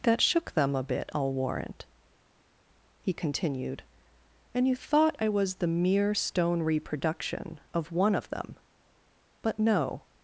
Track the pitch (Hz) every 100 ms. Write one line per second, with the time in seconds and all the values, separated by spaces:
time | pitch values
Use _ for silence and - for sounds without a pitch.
0 | - 226 - 339 - - 139 139 131 123
1 | - 151 135 135 131 - - - - _
2 | _ _ _ _ _ _ _ _ _ _
3 | - 170 151 143 156 135 127 135 - _
4 | _ _ _ _ _ 247 254 247 - 294
5 | 311 - 214 202 190 185 170 170 180 196
6 | 202 208 - - 170 175 160 156 156 143
7 | 160 165 - - - - - 170 156 170
8 | 208 180 - - - - _ _ _ _
9 | _ _ _ _ 220 - 220 196 135 -
10 | _ _